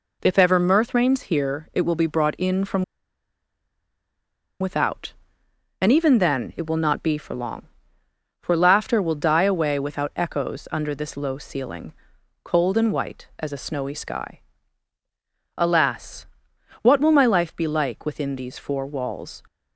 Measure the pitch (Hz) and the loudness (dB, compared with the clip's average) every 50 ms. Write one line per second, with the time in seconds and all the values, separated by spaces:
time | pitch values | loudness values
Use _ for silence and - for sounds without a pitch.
0 | _ _ _ _ - 185 - 196 185 175 180 175 180 180 190 208 233 - - 240 | _ _ _ _ 0 2 4 4 4 6 4 2 4 4 4 2 2 2 0 2
1 | 240 254 269 262 - - 165 143 139 135 135 151 156 - _ - 175 170 170 160 | 2 2 0 -2 -2 -2 -2 0 0 -2 -4 -6 -8 -4 _ -2 0 0 0 0
2 | 165 160 151 160 151 151 151 - 185 185 185 190 196 - - 190 180 _ _ _ | 0 0 2 0 0 0 0 -2 -2 -2 0 -2 -2 -2 -2 -2 -2 _ _ _
3 | _ _ _ _ _ _ _ _ _ _ _ _ _ _ _ _ _ _ _ _ | _ _ _ _ _ _ _ _ _ _ _ _ _ _ _ _ _ _ _ _
4 | _ _ _ _ _ _ _ _ _ _ _ _ 185 185 - 151 135 107 - - | _ _ _ _ _ _ _ _ _ _ _ _ -4 -2 0 0 0 0 0 -6
5 | - - - - _ _ _ _ _ _ _ _ _ _ _ _ - 202 262 330 | -12 -16 -16 -20 _ _ _ _ _ _ _ _ _ _ _ _ 2 4 4 4
6 | 330 311 262 214 185 160 139 127 113 85 - - 160 160 160 160 160 151 147 - | 6 4 4 4 4 2 2 0 -2 -6 -6 -8 -4 -2 -2 0 2 0 0 0
7 | - 165 151 147 - - 131 123 120 113 - - - - _ _ _ _ _ _ | 0 -2 -2 -2 -4 -8 -8 -6 -6 -8 -8 -10 -14 -20 _ _ _ _ _ _
8 | _ _ _ _ _ _ _ _ _ - 175 165 175 180 190 214 - - 247 214 | _ _ _ _ _ _ _ _ _ 0 2 4 6 4 4 4 2 0 -2 0
9 | 185 165 160 147 143 160 151 165 190 202 196 165 156 147 147 143 139 147 - 147 | 0 0 -2 0 0 2 2 2 2 2 0 0 0 0 0 -2 -2 -4 -4 -4
10 | 143 147 _ - 175 - - 147 131 - 120 147 - - 156 156 151 147 147 139 | -6 -4 _ -4 -6 -4 -4 -4 -4 -4 -6 -10 -10 -8 -6 -4 -4 -4 -4 -6
11 | 151 147 - 147 143 135 131 135 - - - 135 131 - 87 85 - - - _ | -8 -8 -6 -6 -6 -6 -6 -8 -12 -10 -8 -8 -8 -6 -10 -10 -12 -14 -18 _
12 | _ _ _ _ _ _ _ _ _ - - 175 175 185 190 220 226 226 170 143 | _ _ _ _ _ _ _ _ _ 0 2 2 2 2 2 2 0 2 0 -2
13 | 107 73 - - - _ - - - 147 143 139 - - 156 143 135 139 143 - | -4 -4 -8 -14 -20 _ -12 -10 -8 -8 -8 -8 -8 -6 -6 -6 -6 -6 -8 -10
14 | - - - 65 - - - - _ _ _ _ _ _ _ _ _ _ _ _ | -10 -8 -8 -8 -8 -10 -14 -20 _ _ _ _ _ _ _ _ _ _ _ _
15 | _ _ _ _ _ _ _ _ _ _ _ - 170 175 170 165 147 131 120 - | _ _ _ _ _ _ _ _ _ _ _ -2 0 2 4 2 2 2 -2 -8
16 | - - - - - - _ _ _ _ _ _ _ _ - - - 226 285 269 | -14 -18 -18 -18 -20 -20 _ _ _ _ _ _ _ _ -20 2 4 4 4 6
17 | 277 311 311 294 262 240 208 175 170 160 _ - 165 156 151 156 147 131 110 _ | 4 4 4 6 4 4 2 2 0 -2 _ -4 -4 -2 0 0 -2 -2 -4 _
18 | - 151 143 - 143 139 139 131 127 123 - - - - 143 139 135 143 147 135 | -8 -8 -4 -4 -4 -4 -4 -6 -8 -10 -12 -12 -6 -4 -4 -4 -4 -6 -6 -4
19 | 127 120 101 - 82 - - - - _ _ _ _ _ _ | -4 -4 -6 -8 -10 -14 -16 -20 -20 _ _ _ _ _ _